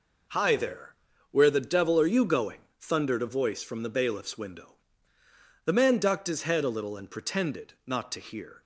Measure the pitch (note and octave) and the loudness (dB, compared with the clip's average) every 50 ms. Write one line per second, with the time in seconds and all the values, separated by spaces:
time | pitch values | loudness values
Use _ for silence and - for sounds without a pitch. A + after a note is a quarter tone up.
0 | _ _ _ _ _ _ - F3 G3+ F#3 D3+ A#2+ A#2+ F#2 - - C#2 - _ _ | _ _ _ _ _ _ -4 0 2 4 4 2 2 -4 -6 -12 -16 -20 _ _
1 | _ _ _ _ _ _ - C3+ D3 D3 C#3 C#3 C3+ A2 E3+ F3 E3+ D#3+ E3+ E3 | _ _ _ _ _ _ 4 6 6 8 6 2 0 2 0 2 2 4 4 4
2 | D#3 E3+ G#3+ B3+ B3 F3 D#3+ B2+ A2 F#2+ - - _ _ _ _ - - E3 D#3 | 4 4 4 2 2 2 2 0 0 -4 -8 -12 _ _ _ _ -6 -2 -2 0
3 | - C3 B2+ A2+ A#2+ A#2+ A#2+ C3+ C3 A#2 B2+ - - - B2+ A2+ A2+ A#2 A2 C3 | 0 0 -2 -2 -2 -4 -2 -2 -2 -2 -2 -6 -10 -10 -8 -8 -8 -4 -2 -2
4 | B2+ A#2+ G#2+ G2 - - - - G#2+ G2 F2 E2 - - _ _ _ _ _ _ | -2 -2 -2 -4 -8 -12 -10 -10 -10 -10 -10 -16 -18 -20 _ _ _ _ _ _
5 | _ _ _ _ _ _ _ _ - _ _ _ _ - F3 A3+ C4 C4 B3+ G3+ | _ _ _ _ _ _ _ _ -20 _ _ _ _ 0 2 4 4 4 4 4
6 | - G3 G3 F#3 - F3+ D#3+ C3+ - D#3 E3+ D#3+ C#3+ B2+ A2+ A2 G#2 G#2 G#2 G2+ | 2 0 0 0 -4 -6 -6 -4 -2 -2 0 0 0 -2 -2 -4 -6 -6 -8 -10
7 | G2 F#2+ - A2 - - - G3 F#3 D#3 A2+ F2 - - - _ _ - C3 A#2+ | -12 -12 -12 -10 -8 -4 -4 -2 -2 -2 -4 -8 -12 -16 -20 _ _ -6 -6 -6
8 | - - - G#2+ - - - G#2+ E2+ - - - _ | -4 -8 -14 -14 -12 -12 -12 -12 -12 -14 -18 -20 _